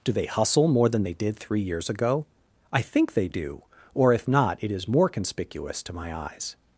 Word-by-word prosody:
"Do -, -, +1 dB
they -, -, -1 dB
hustle 110 Hz, +8 st, +4 dB
more 120 Hz, -6 st, +5 dB
than 115 Hz, -3 st, +1 dB
they 85 Hz, -3 st, -4 dB
did 105 Hz, +4 st, -3 dB
three 105 Hz, 0 st, -3 dB
years 90 Hz, -1 st, -4 dB
ago?" 120 Hz, +7 st, 0 dB, 0.5 s
"I -, -, +3 dB
think 310 Hz, +1 st, +1 dB
they 90 Hz, -, +1 dB
do, -, -, -8 dB, 0.3 s
or 130 Hz, -2 st, +6 dB
if 115 Hz, -, -3 dB
not 140 Hz, +1 st, +3 dB
it 105 Hz, -1 st, -3 dB
is 95 Hz, -1 st, -5 dB
more 160 Hz, +11 st, +5 dB
conspicuous 100 Hz, -, -6 dB
to -, -, -11 dB
my 85 Hz, -2 st, -9 dB
eyes. 80 Hz, -1 st, -8 dB
110 Hz, 215 wpm, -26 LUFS, 90-130 Hz, 0.5 s, or